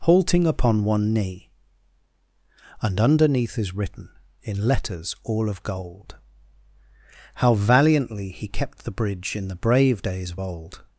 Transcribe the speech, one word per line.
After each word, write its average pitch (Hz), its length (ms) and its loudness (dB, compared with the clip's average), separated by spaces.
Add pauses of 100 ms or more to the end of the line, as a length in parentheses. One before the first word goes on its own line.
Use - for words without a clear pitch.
Halting 175 420 4
upon 113 360 2
one 107 300 2
knee: 95 380 -4 (1300)
And 95 180 -2
underneath 135 600 2
is 95 160 -4
written, 95 340 -6 (320)
In 101 260 -4
letters 104 560 -2
all 110 240 -2
of 101 140 -6
gold, 92 540 -10 (1200)
How 123 180 4
valiantly 117 800 2
he - 160 -10
kept - 320 0
the - 100 -8
bridge 101 460 -4
In 98 120 -6
the 92 80 -6
brave 123 460 2
days 92 300 -6
of 87 100 -10
old. 85 460 -10 (140)